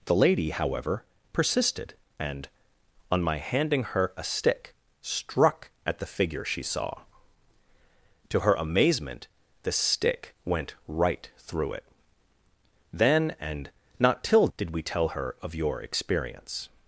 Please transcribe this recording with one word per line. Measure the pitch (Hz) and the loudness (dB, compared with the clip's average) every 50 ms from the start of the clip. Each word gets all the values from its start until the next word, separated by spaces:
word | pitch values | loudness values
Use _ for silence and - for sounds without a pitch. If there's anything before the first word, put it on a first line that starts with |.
| _ | _
The | - 87 | 2 4
lady, | 92 127 175 190 131 82 76 | 6 6 4 4 2 0 -2
however, | - - 80 71 65 62 65 76 95 113 - _ _ _ _ _ - | -2 -2 -2 0 -2 -2 -2 -2 -4 -4 -6 _ _ _ _ _ -2
persisted, | - 156 - - 254 240 - - - - - - _ _ _ _ - | -2 0 0 0 0 0 0 -2 -4 -10 -12 -14 _ _ _ _ -6
and, | - - 69 69 69 - _ _ _ _ _ _ _ _ _ - _ _ | -6 -6 -6 -6 -10 -12 _ _ _ _ _ _ _ _ _ -20 _ _
on | 90 90 | 0 2
my | 87 82 76 | 2 0 0
handing | 73 78 - 123 135 156 151 151 135 117 | -2 -4 -2 0 0 0 2 0 -2 -2
her | - - 98 92 92 - | -2 0 0 0 0 -2
a | - - | -8 -8
stick, | - - - - 135 - - - - _ _ _ _ _ _ | -6 -6 2 2 2 2 0 -8 -20 _ _ _ _ _ _
struck | - - - - - - - 123 147 156 - - - - _ _ _ | -10 -8 -8 -8 -8 -4 2 4 4 4 4 -2 -20 -20 _ _ _
at | - - - | -4 -2 -2
the | 95 | -6
figure | - - - 98 82 76 - - | -10 0 0 0 0 0 -6 -6
she | - - - 65 | -6 -6 -6 -6
saw. | - - - 50 - - - - _ _ - - _ _ _ _ _ _ _ _ _ _ _ _ _ _ _ _ _ _ _ _ _ | -6 -4 -4 -4 -6 -8 -12 -16 _ _ -20 -20 _ _ _ _ _ _ _ _ _ _ _ _ _ _ _ _ _ _ _ _ _
To | - 95 | -2 2
her | 90 104 98 | 4 4 4
amazement | - 82 80 82 98 127 165 156 120 76 67 60 57 - _ _ _ _ _ _ _ _ | 4 0 0 4 4 4 4 2 0 -4 -8 -10 -12 -14 _ _ _ _ _ _ _ _
the | 92 | -4
stick | - - - - - - - - - - - - _ _ _ | -2 -2 0 -2 0 2 0 0 0 -2 -12 -20 _ _ _
went | - 87 80 76 - - _ _ | -2 -2 -2 -2 -6 -12 _ _
right | - 76 80 87 90 80 - - - _ | -6 0 2 2 2 2 -2 -10 -20 _
through | _ - - 87 80 73 65 50 | _ -14 -6 -4 -2 -2 -2 -4
it. | - _ _ _ _ _ _ _ _ _ _ _ _ _ _ _ _ _ _ _ _ _ _ | -8 _ _ _ _ _ _ _ _ _ _ _ _ _ _ _ _ _ _ _ _ _ _
Then, | - 87 117 127 151 160 160 156 - _ | 0 2 4 4 6 4 2 0 -4 _
and | - 76 76 71 69 - _ _ _ _ _ _ | -6 -6 -6 -6 -8 -10 _ _ _ _ _ _
not | 120 127 - - - | 2 2 2 0 0
till | - 214 226 196 - - | 4 6 6 6 4 0
did | - 101 80 | -4 -6 -2
we | 80 82 78 | -2 -4 -4
tell | - - 87 82 78 | -2 0 0 0 0
her | - 76 65 64 - _ - | 0 -4 -6 -6 -6 _ -10
of | 85 82 | -8 -4
your | 80 78 76 65 57 | -2 -2 -2 -2 -4
experience. | 53 - - - - - 98 80 65 60 - 50 - - - - - - _ _ _ | -8 -6 -6 -8 -2 0 -2 -2 -2 -4 -10 -14 -14 -12 -12 -12 -12 -14 _ _ _